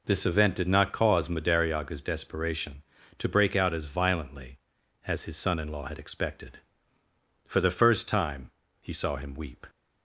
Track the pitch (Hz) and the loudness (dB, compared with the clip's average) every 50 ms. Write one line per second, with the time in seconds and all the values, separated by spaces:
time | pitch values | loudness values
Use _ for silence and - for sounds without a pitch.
0 | _ - 101 87 - 98 85 101 107 101 92 - 90 90 95 98 98 95 - - | _ 0 0 2 2 2 4 4 4 4 4 0 0 4 4 4 4 2 2 2
1 | 113 110 98 85 80 80 85 80 80 87 85 85 82 80 78 76 73 - 78 73 | 4 4 4 2 2 -2 -4 -2 0 2 2 4 2 2 0 -2 -4 -6 -8 -6
2 | - - 82 78 - _ - 80 80 82 80 - - - 69 69 _ _ _ _ | -4 -6 -6 -6 -6 _ -6 -4 -4 -4 -4 -4 -6 -8 -10 -16 _ _ _ _
3 | - - - _ - 92 - 104 104 98 - 98 95 90 82 82 76 73 71 90 | -20 -20 -10 _ -4 2 4 4 4 4 4 2 2 2 0 -2 -6 -4 -2 2
4 | 90 92 92 82 76 - 69 69 65 62 67 _ _ _ _ _ _ _ _ _ | 2 2 2 0 -2 -8 -12 -14 -14 -14 -16 _ _ _ _ _ _ _ _ _
5 | _ - 87 80 - 85 80 - - 98 87 80 78 76 78 73 69 69 76 73 | _ -4 -4 -4 -4 -8 -8 -4 -2 -2 0 0 -2 -4 -6 -6 -8 -8 -10 -10
6 | 78 - - _ 85 76 71 - - - - - _ _ _ _ _ _ _ _ | -10 -12 -6 _ -4 -4 -4 -10 -18 -18 -18 -20 _ _ _ _ _ _ _ _
7 | _ _ _ _ _ _ _ _ _ _ - 98 87 92 85 - 117 117 113 95 | _ _ _ _ _ _ _ _ _ _ 0 2 2 2 4 6 4 6 6 2
8 | - - - 104 85 76 71 67 65 - _ _ _ _ _ _ _ - 85 - | 0 0 0 0 0 -2 -4 -8 -12 -16 _ _ _ _ _ _ _ -8 -4 -2
9 | - 80 73 69 69 69 69 76 78 65 60 _ - - _ _ _ _ _ _ | -2 -2 -2 -4 -6 -8 -8 -8 -8 -10 -10 _ -20 -20 _ _ _ _ _ _